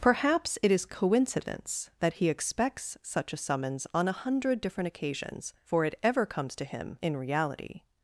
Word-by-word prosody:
Perhaps 285 +7 +5
it 205 - +7
is 185 -2 +4
coincidence 230 +7 +1
that 165 -1 +3
he 175 - +2
expects 230 - -1
such - - -3
a - - -4
summons 135 -2 -2
on 170 +3 +3
a - - +3
hundred 260 +4 0
different 190 -3 -3
occasions 150 -4 -5
for 165 -2 +2
it 155 - 0
ever 235 +2 +4
comes 145 -9 -5
to - - -5
him 140 - -9
in 160 -5 0
reality. 145 +3 -2
175 Hz, 170 wpm, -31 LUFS, 150-235 Hz, -, it